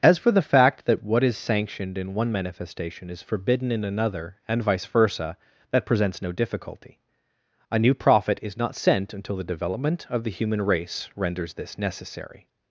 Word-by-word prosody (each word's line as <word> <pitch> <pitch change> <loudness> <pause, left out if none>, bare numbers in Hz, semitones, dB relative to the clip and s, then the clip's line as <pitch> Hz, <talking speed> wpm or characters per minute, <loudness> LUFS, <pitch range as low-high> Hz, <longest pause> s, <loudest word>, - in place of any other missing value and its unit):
As 180 - +9
for 240 +7 +4
the 195 - +5
fact 135 -3 +5
that 115 - +2
what 115 +4 +2
is 125 -5 +3
sanctioned 105 -3 -2
in 95 +1 -6
one' 115 +2 0
manifestation' 90 -2 -6
is 90 -1 -10
forbidden 125 +5 -1
in 110 -2 -1
another, 100 -3 -3
and 115 +1 0
vice 95 -3 +1
versa, 100 -8 +2 0.3
that - - +2
presents 105 -5 +1
no 90 -2 -4
difficulty. 115 +6 -6 0.7
A 115 - +2
new 115 +4 +5
prophet 105 -5 +4
is 105 -1 -8
not 120 -1 -2
sent 100 +2 +2
until 100 0 -6
the 95 - -4
development 95 - -3
of 120 -2 -2
the 115 - -3
human 110 +3 -2
race 90 -4 -1
renders 90 -3 -3
this - - -10
necessary. - - -7
105 Hz, 180 wpm, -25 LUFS, 95-115 Hz, 0.7 s, As